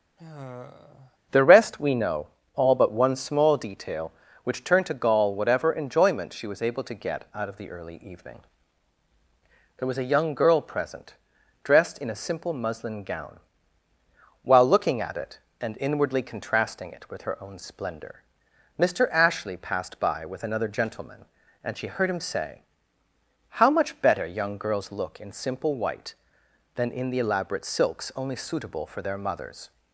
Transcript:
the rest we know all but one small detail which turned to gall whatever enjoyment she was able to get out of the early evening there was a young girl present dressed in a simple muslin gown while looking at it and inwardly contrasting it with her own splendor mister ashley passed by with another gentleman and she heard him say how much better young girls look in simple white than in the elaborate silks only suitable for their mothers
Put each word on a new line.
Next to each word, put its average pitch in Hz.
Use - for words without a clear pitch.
the 135
rest 180
we 143
know 85
all 131
but 123
one 127
small 147
detail 92
which -
turned 185
to 147
gall 110
whatever 120
enjoyment 151
she -
was 101
able 120
to 120
get 82
out 104
of 101
the 104
early 82
evening 85
there 131
was 127
a 127
young 151
girl 156
present -
dressed -
in 127
a 107
simple 165
muslin 113
gown 85
while 127
looking 139
at 85
it -
and 110
inwardly 139
contrasting 110
it -
with 95
her -
own 98
splendor -
mister 180
ashley 107
passed -
by 80
with 92
another 110
gentleman 104
and 107
she 104
heard 185
him 180
say 73
how 247
much -
better 101
young 101
girls 104
look 95
in 98
simple 135
white 87
than 120
in 127
the 127
elaborate 101
silks -
only 135
suitable 90
for 95
their 98
mothers 85